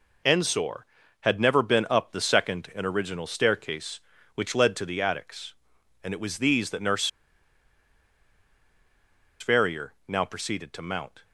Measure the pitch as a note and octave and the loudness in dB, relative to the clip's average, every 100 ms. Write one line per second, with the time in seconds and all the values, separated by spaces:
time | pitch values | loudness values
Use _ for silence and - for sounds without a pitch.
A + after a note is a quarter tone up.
0 | _ _ C3 E3+ E3+ G#2 D#2 - _ _ | _ _ 2 2 2 -2 -4 -8 _ _
1 | _ _ A2 G2+ A#2+ C#3 A2 A#2 A2 A#2+ | _ _ 0 4 4 4 4 2 4 0
2 | - F#2+ - G#2 - F2+ - G#2 F#2+ F#2+ | 0 -4 2 2 2 -6 -8 -6 -2 -2
3 | F#2 F2+ E2 - A#2 G#2 - D#2 - - | -4 -6 -8 2 2 2 -4 -8 -8 -14
4 | _ _ _ - A2 B2 A#2+ G2+ F2+ F2+ | _ _ _ -8 -4 2 2 2 -6 -2
5 | G2 D#2+ - - - _ _ _ _ _ | -2 -4 -10 -16 -16 _ _ _ _ _
6 | F#2+ F#2 G#2 F2+ C3+ C3+ G#2 - G2+ G2+ | -10 -6 -6 -2 0 0 -2 -4 -2 0
7 | - _ _ _ _ _ _ _ _ _ | -2 _ _ _ _ _ _ _ _ _
8 | _ _ _ _ _ _ _ _ _ _ | _ _ _ _ _ _ _ _ _ _
9 | _ _ _ _ - A#2+ G2 D#2+ D2 _ | _ _ _ _ 2 4 4 -2 -10 _
10 | - F#2+ F2+ - - G2 E2+ - E2+ F#2 | -6 -2 -2 -4 -6 -6 -8 -12 -8 -8
11 | C2+ - _ | -8 -18 _